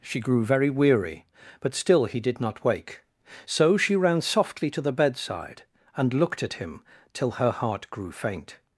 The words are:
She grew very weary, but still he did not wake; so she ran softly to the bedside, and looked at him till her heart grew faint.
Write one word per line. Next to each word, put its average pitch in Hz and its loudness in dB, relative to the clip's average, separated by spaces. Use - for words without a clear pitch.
She - -8
grew 120 2
very 135 2
weary, 131 2
but 131 -4
still 165 4
he 110 -6
did 123 -4
not 110 -6
wake; 104 -2
so 165 4
she 202 0
ran 175 2
softly - -2
to 165 -6
the 143 -2
bedside, 127 -2
and 131 2
looked 147 0
at 120 -6
him 80 -12
till 123 -2
her 123 2
heart 104 -4
grew 92 -10
faint. - -10